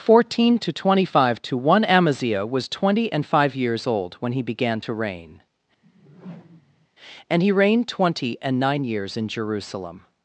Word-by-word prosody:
Fourteen 235 +1 +5
to 190 -6 -5
twenty 190 +2 +1
five 120 -4 +3
to 135 - -5
one 165 - +3
Amaziah 135 - +2
was 125 +2 -4
twenty 210 +3 -1
and 150 -1 -1
five 145 -2 +2
years 120 -4 -3
old 100 -8 -3
when 120 0 -5
he 130 +2 -3
began 115 -2 -3
to 120 +2 -7
reign, 90 -8 -8 1.9
and 170 +2 +2
he 200 +1 +3
reigned 210 +4 +3
twenty 165 -10 -2
and 130 -2 -2
nine 135 +1 0
years 105 -2 -6
in 110 -1 -4
Jerusalem. 100 -5 -8
130 Hz, 160 wpm, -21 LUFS, 110-185 Hz, 1.9 s, Fourteen